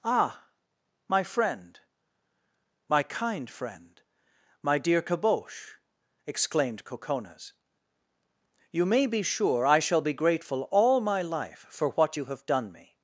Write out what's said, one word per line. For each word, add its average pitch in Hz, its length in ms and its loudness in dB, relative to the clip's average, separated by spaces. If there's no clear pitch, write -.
"Ah! 226 420 0
my 190 160 2
friend! 135 560 -4
my 147 140 4
kind 190 460 -6
friend, 90 520 -12
my 143 160 2
dear 170 240 2
Caboche!" 170 760 -2
exclaimed 131 580 -2
Coconnas. 120 720 -8
"You 170 140 2
may 240 200 4
be 220 160 0
sure 139 440 0
I 147 140 6
shall 160 220 2
be 147 120 -2
grateful 156 580 -2
all 240 300 4
my 202 200 -2
life 156 480 -6
for 147 200 -2
what 156 280 2
you 139 100 -4
have 131 200 -10
done 123 260 0
me." 95 320 -20